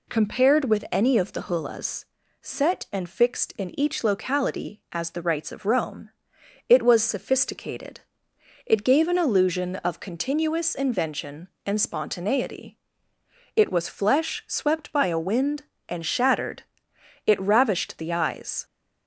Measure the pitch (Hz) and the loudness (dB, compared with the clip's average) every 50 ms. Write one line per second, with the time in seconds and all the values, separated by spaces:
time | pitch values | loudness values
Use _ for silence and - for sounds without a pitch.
0 | _ _ - 226 214 208 - - 254 269 294 302 269 233 214 208 208 - - 190 | _ _ 0 0 0 0 2 4 4 6 6 4 4 2 0 0 0 -2 0 2
1 | 220 262 269 214 180 - - - - - 185 165 151 - - - - - - - | 2 4 4 2 0 0 -4 -8 -4 -2 -4 -2 -2 -6 -8 -8 -8 -8 -10 -10
2 | - _ _ _ _ _ _ _ _ - - - 277 330 370 - - _ - 190 | -16 _ _ _ _ _ _ _ _ -16 -4 0 0 0 0 -2 -6 _ -6 -6
3 | 180 175 - - 240 247 - - - - - - 190 180 - - 285 294 - - | -6 -6 2 2 2 2 2 -6 -8 -8 -6 -8 -8 -8 -2 -2 -2 -2 -2 0
4 | - 214 202 202 - - 269 285 240 180 - - 156 156 196 _ _ _ - 170 | 0 0 0 0 -2 -4 -2 0 0 -2 -2 -4 -8 -8 -10 _ _ _ -6 -6
5 | 170 - - 175 170 175 160 147 - - 131 - - 196 240 247 - 107 - 90 | -6 -6 -8 -4 -2 -2 -2 -2 -4 -10 -14 -6 -2 0 0 0 0 -4 -10 -14
6 | - 214 _ _ _ _ _ _ - - - _ _ _ 233 254 220 240 233 226 | -18 -18 _ _ _ _ _ _ -20 -20 -20 _ _ _ 6 6 8 6 4 4
7 | 220 - - - - - 262 - - - 185 - - 160 127 - - - - - | 4 -2 -4 -6 -2 -2 0 0 0 -4 -8 -10 -8 -10 -8 -8 -10 -12 -14 -16
8 | _ _ _ _ _ _ _ _ _ _ - - _ - 226 208 - 254 262 302 | _ _ _ _ _ _ _ _ _ _ -20 -20 _ 0 0 2 4 4 4 4
9 | 320 339 349 359 339 269 208 185 185 185 165 180 180 180 180 - - 185 175 - | 4 2 2 0 2 4 4 4 4 4 2 -2 -4 -4 -6 -2 -4 -4 -4 -4
10 | - 202 170 160 - 254 285 311 320 311 311 330 330 - - - 277 269 220 - | -10 -10 -8 -6 -4 -2 0 0 0 0 -2 -2 -4 -4 -4 -2 -2 0 0 0
11 | 165 156 151 - - 143 143 151 170 - _ _ _ 196 208 214 - - - 156 | -2 -2 -4 -8 -10 -10 -12 -12 -14 -16 _ _ _ -4 -2 -2 -2 -4 -4 -6
12 | 151 - - 180 175 202 262 277 190 - - - - - _ _ _ _ _ _ | -6 -6 -6 -4 -2 -2 0 0 -2 -4 -8 -12 -14 -16 _ _ _ _ _ _
13 | _ _ _ _ _ _ _ _ _ _ _ - 208 - 180 170 170 - - - | _ _ _ _ _ _ _ _ _ _ _ 2 2 4 2 -2 -2 -2 -6 0
14 | 202 202 254 320 320 - - - _ - - - - 294 320 320 - - - 285 | 2 2 2 2 2 -2 -8 -10 _ -8 -8 -2 0 0 0 0 -4 -4 -2 0
15 | 247 180 165 165 165 180 214 254 269 285 294 285 - _ _ _ _ - 180 170 | 0 2 0 -2 0 0 0 0 0 0 -2 -4 -8 _ _ _ _ -8 -8 -6
16 | 165 - - - 240 269 233 - 127 123 - - _ _ _ _ _ _ _ _ | -4 -6 -2 0 2 2 2 0 -2 -8 -8 -12 _ _ _ _ _ _ _ _
17 | _ - _ _ _ - 208 - 196 196 208 233 262 247 190 - - - - - | _ -20 _ _ _ 2 2 2 4 4 4 4 4 4 0 -2 -4 -8 -8 -8
18 | 165 165 170 175 160 135 - - - - - - - _ _ _ _ _ _ _ | -6 -4 -2 -2 -2 -2 -4 -6 -12 -10 -10 -12 -12 _ _ _ _ _ _ _
19 | _ | _